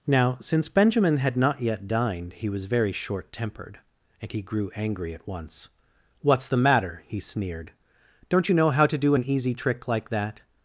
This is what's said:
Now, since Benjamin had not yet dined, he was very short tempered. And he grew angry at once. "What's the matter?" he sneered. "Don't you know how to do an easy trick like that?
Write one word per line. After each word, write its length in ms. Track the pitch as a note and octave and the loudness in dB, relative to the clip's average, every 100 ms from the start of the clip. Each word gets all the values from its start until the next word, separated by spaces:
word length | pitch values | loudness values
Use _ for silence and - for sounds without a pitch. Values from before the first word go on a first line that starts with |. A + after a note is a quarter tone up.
| - | 2
Now, 300 | C3+ B2 B2+ | 2 2 0
since 280 | - D#3+ - | 0 0 2
Benjamin 500 | F#3+ A3 A3+ F#3 D3 | 4 4 4 2 2
had 200 | C3 B2 | 0 2
not 240 | C3 - | 2 2
yet 260 | A#2 G#2+ G2 | -4 -4 -2
dined, 460 | A2 A#2+ F2 F2 | 0 0 -4 -8
he 160 | - A2 | -6 -4
was 160 | G2 | -4
very 260 | F#2+ A#2+ G#2+ | -2 0 0
short 400 | F#2 - G2 - | -2 -6 -6 -8
tempered. 480 | - A2 - - G#2 _ _ _ _ | -8 -8 -8 -18 -18 _ _ _ _
And 100 | G#2 | -8
he 100 | A2+ | -8
grew 300 | F#2+ G#2+ G2 | -4 -4 -4
angry 380 | - G#2+ F#2+ E2+ | -4 -4 -4 -6
at 140 | D#2+ - | -8 -10
once. 400 | F2+ D#2+ - - _ _ _ _ _ | -10 -10 -12 -14 _ _ _ _ _
"What's 260 | C#3+ C3 - | 2 2 2
the 100 | B2+ | 2
matter?" 460 | C3+ B2+ F#2 - _ | 4 4 2 -10 _
he 120 | G2+ | -8
sneered. 520 | - G#2+ F#2+ E2 E2 _ _ _ _ _ _ | -6 -6 -6 -6 -12 _ _ _ _ _ _
"Don't 200 | F#3 F3+ | 0 2
you 60 | |
know 180 | E3+ D#3+ | 4 4
how 160 | C#3 D3+ | 4 2
to 100 | C#3 | 2
do 180 | C#3+ | 2
an 100 | C#3+ | 2
easy 300 | B2+ C#3 B2+ | 2 -2 -2
trick 340 | A#2+ C3+ B2 - | -2 -2 -2 -2
like 220 | A2+ - | -4 -2
that? 320 | G#2+ G#2 - _ _ | -4 -4 -8 _ _